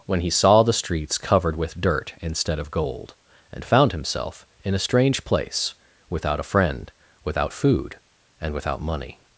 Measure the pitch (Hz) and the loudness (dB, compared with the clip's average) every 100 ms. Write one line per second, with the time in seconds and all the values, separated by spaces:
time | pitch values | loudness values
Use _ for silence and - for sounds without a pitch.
0 | - 92 87 - 98 107 113 113 - 82 | -2 -2 0 2 6 8 6 0 -2 -4
1 | 76 - - 98 85 80 80 85 90 76 | -4 -6 2 2 2 -2 -4 -2 -2 -2
2 | - - 85 80 - 76 73 - 71 62 | -6 -10 -8 -4 -4 -4 -4 -4 -4 -6
3 | - - _ _ _ - - 120 139 85 | -12 -20 _ _ _ -14 2 4 4 0
4 | 67 - 60 - _ _ 98 95 - 127 | -6 -6 -8 -10 _ _ -4 -4 2 2
5 | 135 135 - 87 - - - - _ _ | 2 0 0 -2 -2 -6 -6 -10 _ _
6 | _ 85 73 73 76 101 87 67 - _ | _ -4 -2 -4 2 2 2 0 -10 _
7 | _ _ 80 76 71 - 143 90 - - | _ _ -4 -2 -2 0 2 2 0 -14
8 | _ _ _ _ 80 73 73 69 78 78 | _ _ _ _ -6 -4 -4 -4 -4 -6
9 | 64 - _ | -8 -16 _